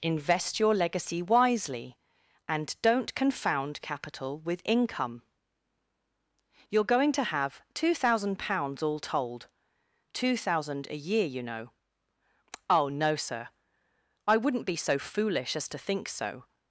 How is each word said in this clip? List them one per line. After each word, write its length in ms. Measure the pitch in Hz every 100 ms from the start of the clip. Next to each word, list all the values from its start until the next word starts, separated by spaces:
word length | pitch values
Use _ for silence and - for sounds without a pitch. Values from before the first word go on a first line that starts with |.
Invest 580 | 165 160 147 180 - -
your 140 | 214
legacy 480 | 208 170 175 - 170
wisely, 760 | 175 233 247 233 - 123 127 - _ _ _ _ -
and 280 | 156 151 -
don't 320 | 226 240 -
confound 680 | - 269 - 196 147 143 147
capital 580 | - 143 - - 135 151
with 220 | 160 175
income. 560 | - 233 240 - 123 120 _ _ _ _ _ _ _ _ _ _ _ _ _ _ _
You're 140 | 214
going 280 | 208 247 294
to 100 | 285
have 360 | 240 147 139 - _
two 200 | - 320
thousand 460 | 339 240 226 202 190
pounds 420 | - 190 143 139
all 180 | 156 151
told, 480 | - 151 123 120 - _ _ _ _ _ _
two 220 | - 254
thousand 520 | 240 - 165 147 143 139
a 60 |
year, 300 | 147 147 220
you 180 | 170 127
know." 260 | 120 113 120 _ _ _ _ _ _ _ _ - -
"Oh, 200 | 175 143
no, 260 | 143 156
sir 340 | 151 - 117 117 _ _ _ _ _ _ _ -
I 100 | 220
wouldn't 280 | 247 247
be 100 | -
so 220 | 170 - 139
foolish 580 | - - 214 151 127
as 120 | 156 -
to 80 | 143
think 300 | - 196 -
so." 380 | - 104 123 - _ _